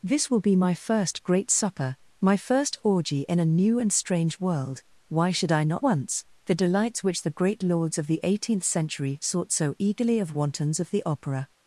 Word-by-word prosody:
This 280 +8 +1
will 235 - +4
be 200 0 +3
my 180 -1 +4
first 195 +1 -1
great 185 +2 +1
supper, 140 -11 +1 0.3
my 195 0 +5
first 260 +8 0
orgy 170 -10 +1
in 175 0 +2
a 170 - +2
new 185 +8 +3
and 220 -5 +1
strange 165 -3 +1
world; 140 -8 -3 0.3
why 165 +2 +1
should 185 0 0
I 155 -1 +3
not 165 - -1
once, 200 - 0 0.2
the 190 - +2
delights 195 +6 +1
which 185 -3 0
the 165 -3 -5
great 195 +2 0
lords 170 -2 0
of 155 - -3
the 160 0 -1
eighteenth 200 0 0
century 150 -5 -1
sought 175 -2 -1
so 150 -5 +1
eagerly 225 +3 +1
of 165 -7 -4
wantons 150 +2 -1
of 170 - -4
the 205 +4 -1
Opera? 135 -3 -4
180 Hz, 200 wpm, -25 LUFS, 155-200 Hz, 0.3 s, my